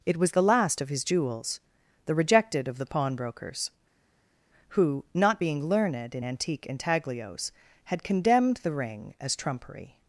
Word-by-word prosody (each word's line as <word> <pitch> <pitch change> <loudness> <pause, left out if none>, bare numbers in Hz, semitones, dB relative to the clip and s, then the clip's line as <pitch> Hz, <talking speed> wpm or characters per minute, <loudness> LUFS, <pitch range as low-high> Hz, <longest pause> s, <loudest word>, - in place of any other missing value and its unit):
It 175 0 +1
was 180 0 +3
the 185 - +4
last 210 - +5
of 140 - -5
his 140 -2 -2
jewels 135 -10 -1 0.5
the 160 - 0
rejected 165 - +4
of 130 0 -7
the 135 - -4
pawnbrokers, 130 -4 -4 1.0
who, 150 -9 +2
not 200 +3 +4
being 155 -4 -1
learned 160 - 0
in 125 -1 -6
antique 130 +4 -5
intaglios, 135 -6 -3 0.3
had 180 -2 -4
condemned 240 +6 +4
the 170 - -3
ring 115 -7 -7
as 135 -2 -1
trumpery. 135 -5 -8
155 Hz, 150 wpm, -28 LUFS, 130-180 Hz, 1.0 s, last